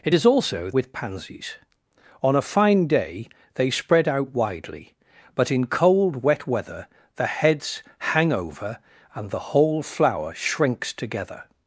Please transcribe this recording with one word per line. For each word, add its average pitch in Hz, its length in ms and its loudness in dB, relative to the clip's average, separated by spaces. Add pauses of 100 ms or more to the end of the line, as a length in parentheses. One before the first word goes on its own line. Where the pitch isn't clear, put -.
It 165 120 4
is 170 120 2
also 101 460 2
with 131 220 -2
Pansies. - 600 -10 (680)
On 135 120 2
a 139 60 4
fine 202 460 4
day 107 420 -2 (260)
they 131 160 0
spread 165 360 2
out 139 260 -2
widely, 90 640 -6 (400)
but 127 160 0
in 127 160 2
cold 180 560 2
wet 147 240 0
weather 92 400 -4 (300)
the 123 100 -2
heads - 560 0 (160)
hang 160 320 0
over 101 480 -4 (360)
and 104 160 -8
the - 200 -8
whole 156 320 4
flower 92 500 0
shrinks - 600 -2
together. - 520 -8 (220)